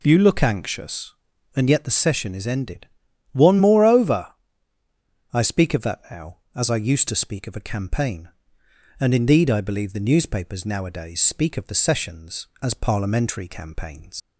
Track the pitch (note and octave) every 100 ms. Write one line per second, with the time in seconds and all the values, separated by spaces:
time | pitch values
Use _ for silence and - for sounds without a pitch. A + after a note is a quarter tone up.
0 | D3 E3 G3+ F#3+ B2+ G2 - - - -
1 | - _ _ _ _ - B2+ D3 - -
2 | E3 C#3+ G2+ F#2+ G#2 C3 B2+ E2+ - _
3 | _ _ _ B2+ D#3+ G3 G3+ G#3+ A3 A#3+
4 | G3 G2+ - _ _ _ _ _ _ _
5 | _ _ _ A#2+ A2+ - E3 C3 A2 -
6 | - E2+ D#2+ - _ C3+ A#2 A2+ A2 C#3
7 | - G#2 - G2 - - - A2 F#2 -
8 | C#3 E2+ E2+ _ _ _ _ _ _ -
9 | C3 B2+ A#2+ D3+ D#3 G#2+ G2 G2+ G2+ G#2
10 | G2+ E3 - G2+ F2+ F#2+ G#2+ G2+ F#2 F2
11 | E2 E2+ - - D#3+ - - G#2 - D3+
12 | - D#2+ D#2+ - - _ - - - G#2
13 | G2 A2+ A#2 - F2+ - D#2+ D#2+ E2 D2+
14 | F2+ - _